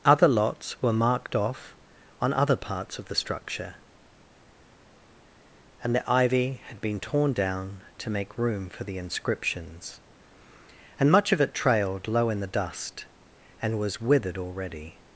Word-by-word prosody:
Other 145 +1 +9
lots 110 -4 0
were 120 -3 +3
marked 120 +2 +1
off - - -2 0.4
on - - +1
other - - +4
parts - - -7
of - - -10
the - - -8
structure, - - -3 2.1
and 120 0 0
the 125 - 0
ivy 125 +1 +3
had 115 - -14
been 105 -1 -3
torn 145 +4 +1
down 95 -1 -3
to 120 - -7
make 100 -1 -4
room 110 -6 -1
for - - -10
the 95 -2 -7
inscriptions, 85 -1 -4 1.0
and 140 +2 +5
much 205 +2 +7
of 190 - +3
it 140 - +3
trailed 100 -7 +1
low 115 +1 +2
in 105 -2 -1
the 100 - -4
dust 95 - -5 0.5
and 110 0 -1
was 105 -2 -2
withered 115 -6 +2
already. 90 -4 -8
110 Hz, 145 wpm, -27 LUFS, 95-125 Hz, 2.1 s, Other